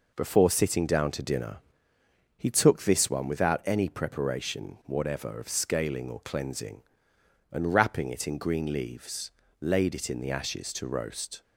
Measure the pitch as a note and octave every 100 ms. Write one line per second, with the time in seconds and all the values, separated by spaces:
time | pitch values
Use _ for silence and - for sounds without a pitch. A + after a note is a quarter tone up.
0 | _ - E2 G#2 F2+ - G2 - E2 D#2+
1 | D2 - C#2+ C2 A1+ G#1 _ _ _ _
2 | _ _ _ _ C3 - A#2+ - - F#2+
3 | - C2+ C2+ D2 F2 E2 - G#2 F#2+ -
4 | E2 - C#2 B1+ - A#1 G1+ G1+ - C2+
5 | D2 C#2+ A#1 A1 A#1 - - E2 D#2 B1+
6 | B1 A1+ - D2 C2+ C2 G#1 G1+ _ _
7 | _ _ _ _ _ D#2 E2+ G2 G#2+ -
8 | C2+ B1 - D2 E2+ E2 D2+ D2 A#1+ A#1+
9 | - - - _ _ _ D#2 F#2+ F#2 D#2
10 | - B1 C2 C2+ - - - - B1+ C2
11 | A1 - - - _